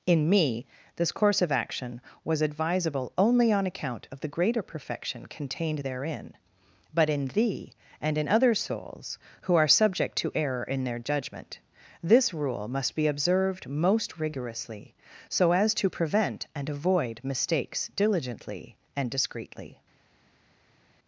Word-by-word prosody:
In 165 -3 +4
me 145 - +3 0.3
this 170 -1 +1
course 205 -1 +3
of 175 -4 +2
action 125 -3 -2 0.2
was 160 -1 0
advisable 155 -2 -1
only 230 +3 +5
on 195 -2 +2
account 130 - -6
of 135 - -12
the - - -3
greater 190 +10 0
perfection 155 -5 -7
contained 155 +2 -4
therein, 140 +2 -5 0.6
but 160 -2 +4
in 140 -2 -1
thee 215 - -1 0.3
and 155 0 -1
in 150 -1 0
other 230 +3 +5
souls, - - -5 0.2
who 180 -2 +3
are 155 -1 +5
subject 215 +3 +5
to - - 0
error 130 -5 -1
in 130 +1 -3
their 120 -2 -3
judgment, 140 +2 -5 0.4
this 230 +7 +6
rule 130 -9 -3
must 135 +1 -2
be 155 -1 +1
observed 180 +5 +1
most 175 +7 +1
rigorously, 125 -7 -6 0.3
so 175 -2 +4
as 210 +5 +4
to 195 - +1
prevent 175 +6 0
and 145 -1 -5
avoid 145 -6 0
mistakes 135 +2 -1
diligently 180 - -2 0.2
and 135 -4 -1
discreetly. 135 +1 -4
155 Hz, 140 wpm, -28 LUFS, 135-185 Hz, 0.6 s, this